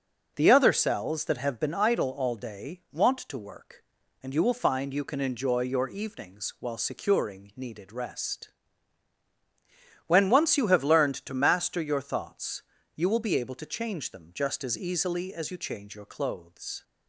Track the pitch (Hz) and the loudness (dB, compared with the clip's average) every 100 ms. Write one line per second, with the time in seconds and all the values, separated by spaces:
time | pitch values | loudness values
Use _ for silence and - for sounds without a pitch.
0 | _ _ _ - 160 262 247 147 143 110 | _ _ _ 2 6 8 6 4 0 0
1 | 113 156 - 127 139 120 147 185 214 220 | -2 -4 -2 0 0 0 -2 2 2 2
2 | 135 135 127 117 113 101 123 180 _ 147 | 0 0 -2 -2 -8 -8 -10 -10 _ 2
3 | 214 254 - 127 98 92 _ - _ _ | 2 2 -8 -10 -10 -14 _ -20 _ _
4 | _ _ 131 139 214 240 156 131 139 139 | _ _ -4 0 2 2 0 0 -2 -4
5 | 139 139 135 117 131 123 127 127 127 196 | -4 -4 -2 -2 0 0 0 0 -2 -4
6 | 214 - 92 98 - - 120 117 - 127 | -8 -8 -16 -8 -10 -6 -8 -4 -4 -4
7 | - 190 113 98 101 127 127 104 95 113 | 0 2 0 -8 -16 -10 -10 -10 -10 -8
8 | 117 - - - - _ _ _ _ _ | -8 -6 -8 -8 -12 _ _ _ _ _
9 | _ _ _ _ _ _ _ _ - - | _ _ _ _ _ _ _ _ -20 -20
10 | _ 180 190 254 320 - 214 180 139 160 | _ 4 6 4 6 2 4 4 6 6
11 | 143 135 - 131 143 175 - 175 151 143 | 4 0 -6 2 2 2 0 -4 -2 -2
12 | 131 120 82 - - - _ _ _ - | 0 -4 -4 -8 -8 -8 _ _ _ -2
13 | 175 226 208 147 117 127 151 - 226 180 | 0 2 2 0 0 -8 -8 -6 -4 -4
14 | - 95 82 - 139 - 127 - 180 175 | -6 -10 -16 -4 -2 -2 -4 -4 -2 -2
15 | 185 175 185 165 151 180 - 107 101 107 | -2 -2 -4 -8 -8 -8 -6 -8 -8 -14
16 | 104 - 135 95 85 - - - _ _ | -14 -4 -4 -4 -10 -16 -12 -12 _ _